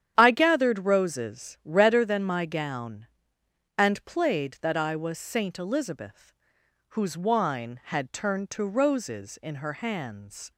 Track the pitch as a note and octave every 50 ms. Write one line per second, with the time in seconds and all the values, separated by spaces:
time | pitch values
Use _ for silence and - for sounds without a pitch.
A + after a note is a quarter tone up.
0 | _ _ _ - A3+ B3 A#3 - D#4+ E4 E4 C4 C4 B3 A#3 G3 F3+ G3 G3 G3
1 | F#3+ F3 D3 B2 A#2 G#2+ G#2+ - - - - _ _ D3+ D#3 F#3+ G#3 A3+ A3+ A#3+
2 | A#3+ G3+ G#3 G3+ G3 F#3+ F3+ F3 F3 D#3+ E3+ D#3 D3+ C#3+ C3+ B2 A#2+ A#2 A2 G#2
3 | A2+ _ _ _ _ _ _ _ _ _ _ _ _ _ _ - G3+ G3+ G3+ -
4 | _ - - E4+ E4+ D4+ G3+ D3+ C#3 C#3 C3+ _ - D#3+ D#3+ E3 D#3 D#3 D#3+ D#3
5 | D#3+ E3 E3 - - - - A#3 G#3 F#3 F3 - F3+ F#3+ A#3+ D4+ C4+ F#3 D3 -
6 | G#2+ G2 - _ _ _ _ _ _ _ _ _ _ _ _ _ _ _ - A3
7 | G#3 F3+ D3 E3 F3 G#3+ A#3 A3+ G3 D#3 C3+ B2 A#2 A#2 A#2+ B2 _ - - D3
8 | C3+ - - - - G3+ G3 G3 G3 - - - G#3 G3 F#3+ B3 C#4 D4 C#4 B3+
9 | - - A2+ G#2 G2 G2+ - - - D#3 D3+ C3 D3+ D3+ C#3+ - A#3 A#3 G#3+ F3+
10 | C#3 A#2 G#2 G2+ G2+ G2+ - - - - _